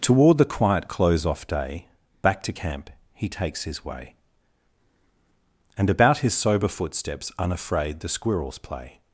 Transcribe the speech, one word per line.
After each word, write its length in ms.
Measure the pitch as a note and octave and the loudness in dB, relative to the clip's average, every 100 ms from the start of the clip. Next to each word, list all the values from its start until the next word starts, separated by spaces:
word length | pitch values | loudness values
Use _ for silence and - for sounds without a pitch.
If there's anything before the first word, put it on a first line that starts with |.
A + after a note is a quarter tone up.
Toward 380 | - B2+ D3+ D3+ | 4 6 8 6
the 60 | |
quiet 420 | C#3+ - G#2 F#2 - | 4 2 2 2 -2
close 400 | - F2 E2 E2 | 0 2 4 0
off 180 | D2+ | -4
day 420 | - D2 C2+ E2 - _ _ _ | -4 -6 -4 -10 -14 _ _ _
Back 180 | F#2+ G2 | 0 0
to 100 | - | -8
camp 400 | - F2 C#2+ - - _ | -6 -6 -6 -12 -20 _
he 140 | _ G#2 | _ -8
takes 360 | - E2+ - | -4 -6 -4
his 200 | - D2 | -10 -10
way, 300 | D2+ B1+ C2 _ _ _ _ _ _ _ _ _ _ _ _ _ _ _ _ - | -10 -12 -14 _ _ _ _ _ _ _ _ _ _ _ _ _ _ _ _ -2
And 140 | G2 | 0
about 280 | F#2+ A#2+ D3 | 6 4 6
his 160 | B2 | 0
sober 340 | - A2+ G#2 G2+ | 0 0 2 0
footsteps 640 | - F2 - - D2 - - | -2 -6 -6 -10 -10 -12 -6
Unafraid 640 | F2+ F2 - E2+ D2+ D2+ | -4 -4 -2 -2 -2 -6
the 80 | E2+ | -8
squirrels 500 | - A2+ F#2+ C#2 - | -4 -2 -2 -4 -10
play. 400 | - C2+ B1+ _ _ | -14 -14 -14 _ _